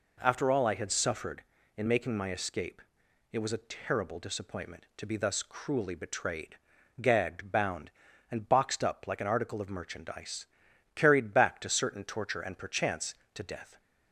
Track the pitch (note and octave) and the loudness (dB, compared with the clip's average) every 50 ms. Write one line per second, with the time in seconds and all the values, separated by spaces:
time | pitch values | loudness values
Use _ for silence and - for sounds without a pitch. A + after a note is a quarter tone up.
0 | _ _ _ - - B2 B2+ - C#3+ C3 C3+ C#3 B2+ A2 G2+ F#2+ G#2+ G2 - - | _ _ _ 2 2 2 4 4 2 4 4 4 4 2 2 0 -2 -2 0 0
1 | - B2+ A2 - - F2+ C#2+ - - _ _ _ _ _ _ - G#2 G#2+ A#2 B2 | 2 0 0 -2 -6 -8 -8 -10 -16 _ _ _ _ _ _ -2 2 2 2 2
2 | - C3 A2+ G#2 G2 F#2+ F#2 - - - - G#2+ F2+ D#2+ - - - _ _ _ | 2 0 -2 -2 -2 -4 -4 -4 -6 -6 -4 -4 -6 -6 -10 -16 -20 _ _ _
3 | _ _ _ _ _ _ - A#2 G#2+ A2 A2+ A2 - _ - - - - D3 A2+ | _ _ _ _ _ _ -6 -4 -2 -2 -4 -6 -6 _ -14 -12 -4 -2 -2 -2
4 | F#2 D#2+ E2+ F2+ - F#2 - - G2 - - G2 E2 F2 E2+ - - _ _ - | -2 -4 -8 -10 -8 -8 -8 -8 -8 -8 -8 -8 -8 -8 -14 -18 -20 _ _ -14
5 | - G#2 A2 G#2 A2 G2+ - - - _ - - - - C#3+ B2 G2+ F2+ F2+ E2 | -6 -6 -4 0 0 0 0 -2 -8 _ -14 -12 -6 -2 -2 -2 -2 -2 -6 -8
6 | - - - - - F#2 E2+ D#2+ - - - - _ _ _ _ _ _ _ - | -8 -10 -8 -4 -4 -4 -4 -4 -8 -14 -18 -20 _ _ _ _ _ _ _ 0
7 | G#2+ B2+ A#2 G#2+ F2+ D#2+ E2 - G2+ G2 - A2 G#2 G2 F2+ D#2+ D2+ - _ _ | 4 4 4 6 4 0 -4 -10 -10 0 2 2 2 2 -2 -6 -10 -16 _ _
8 | - - - _ _ _ B2 A2+ G#2 _ C3 C3 C3 - - - B2+ F#2+ - - | -20 -20 -20 _ _ _ -8 -8 2 _ 4 4 6 2 -2 0 0 -2 -2 -2
9 | - G2 F#2+ - A2+ G2+ A2 A#2 A2+ - A#2 G#2 G2+ F#2 G2+ F2+ E2 - - D2+ | -6 -6 -4 -2 0 0 0 0 0 -2 -4 -8 -6 -6 -6 -8 -8 -8 -12 -12
10 | D#2+ - - E2 E2 - - - - _ _ _ _ _ _ _ _ _ _ - | -10 -12 -12 -12 -10 -10 -10 -10 -12 _ _ _ _ _ _ _ _ _ _ 6
11 | D#3+ D3+ D3 C#3 A#2 G#2 G2+ B2+ A#2 G2 - - - F#2 - - C3 B2 - G2 | 8 8 8 8 4 4 8 8 8 8 4 -6 -4 -2 0 0 0 0 -2 -6
12 | G2 - - A2 G2+ - - F2 F2+ F#2+ F#2 - - F#2+ - - - C3 E2+ D#2 | -10 -6 -6 -6 -4 -4 -4 -6 -6 -8 -8 -8 -10 -6 -2 0 0 0 -2 -4
13 | - - - _ _ _ _ - G2 - - - - - - _ _ _ _ _ | -6 -8 -8 _ _ _ _ -12 -8 -8 -10 -12 -12 -18 -20 _ _ _ _ _
14 | _ _ | _ _